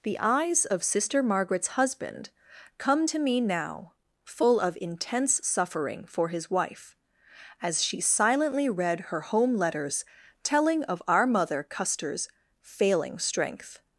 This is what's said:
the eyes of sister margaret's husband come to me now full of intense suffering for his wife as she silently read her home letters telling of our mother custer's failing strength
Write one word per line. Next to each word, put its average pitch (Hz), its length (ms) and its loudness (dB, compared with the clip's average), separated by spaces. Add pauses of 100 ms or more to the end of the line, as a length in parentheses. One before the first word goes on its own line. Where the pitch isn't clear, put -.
the 208 160 -2
eyes 302 460 2
of 180 180 0
sister - 380 0
margaret's 190 580 0
husband - 520 -2 (480)
come 302 280 2
to 311 140 -2
me 247 220 2
now 165 500 -4 (320)
full 240 340 2
of 175 220 0
intense 226 680 -2
suffering - 600 -2
for 165 240 -2
his 170 200 -6
wife - 460 -2 (680)
as 175 220 -2
she - 160 -4
silently 269 720 2
read 175 420 -2
her 165 80 -2
home 233 380 0
letters - 480 -2 (360)
telling 311 420 2
of 175 220 -4
our 185 200 4
mother 170 380 2
custer's - 680 -6 (320)
failing - 580 0
strength - 600 -6 (160)